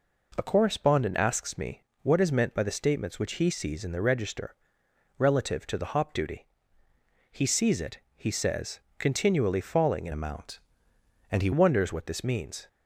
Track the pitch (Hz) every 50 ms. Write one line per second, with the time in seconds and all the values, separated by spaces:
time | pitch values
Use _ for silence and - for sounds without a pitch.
0 | _ _ _ _ _ _ - - - - - 196 220 202 - - - 143 147 139
1 | 123 98 90 - 98 113 - - - - - - 78 62 - _ _ _ _ _
2 | _ 120 151 175 190 165 139 123 120 - _ - 104 101 - - - 143 147 -
3 | 110 87 - - 110 - - - 170 175 - - - 76 78 78 - 87 85 87
4 | 101 123 131 120 107 - - - - - - _ _ _ _ _ _ _ _ _
5 | _ _ _ - 127 139 139 135 - - 90 - - - - 92 - - - 147
6 | 151 - - - 78 78 80 - _ _ _ _ _ _ _ _ _ _ _ _
7 | _ _ _ _ _ _ _ - 139 127 - - 226 226 165 92 78 - - -
8 | _ _ _ _ - 113 - - - 98 82 80 - - - - _ _ _ _
9 | - - 131 - - 202 190 156 117 95 90 98 - - - 165 160 147 98 80
10 | 85 85 78 78 76 76 73 - - - - - _ _ _ _ _ _ _ _
11 | _ _ _ _ _ _ - 98 92 95 90 151 185 185 139 101 92 - - 80
12 | - - 135 - - 127 127 107 76 - - - - _ _ _ _